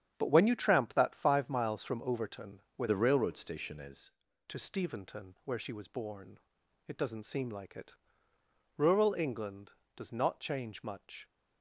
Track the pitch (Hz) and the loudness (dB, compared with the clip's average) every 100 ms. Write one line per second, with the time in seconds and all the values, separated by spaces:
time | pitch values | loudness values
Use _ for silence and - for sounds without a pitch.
0 | _ _ - 151 214 247 - 165 113 - | _ _ 6 6 6 2 6 6 6 2
1 | 127 - 151 143 131 131 113 107 - 123 | 2 4 4 4 2 -2 0 -2 -4 -4
2 | - 120 107 - 104 95 _ - 117 98 | -2 -2 -2 -6 -12 -14 _ -6 0 4
3 | 120 139 98 - - 78 - 73 71 69 | 6 4 2 -2 -6 -6 -6 -8 -10 -10
4 | - _ _ _ - 123 - 196 175 104 | -12 _ _ _ -12 -8 -4 -2 -4 -6
5 | 95 107 95 - - 117 - 107 98 131 | -10 -12 -14 -14 -6 -6 -4 -8 -8 -6
6 | 107 101 92 - _ _ _ _ - - | -6 -8 -14 -20 _ _ _ _ -14 -4
7 | 131 110 104 139 123 104 95 - - _ | -4 -4 -6 -4 -4 -8 -12 -14 -16 _
8 | _ _ _ _ _ _ _ - 151 196 | _ _ _ _ _ _ _ 2 4 4
9 | 214 190 156 113 104 98 101 _ _ - | 2 2 -4 -4 -6 -8 -18 _ _ -16
10 | 107 117 135 - - 139 117 104 113 98 | -10 0 0 0 -6 -6 -6 -10 -10 -10
11 | _ - - _ _ _ | _ -20 -20 _ _ _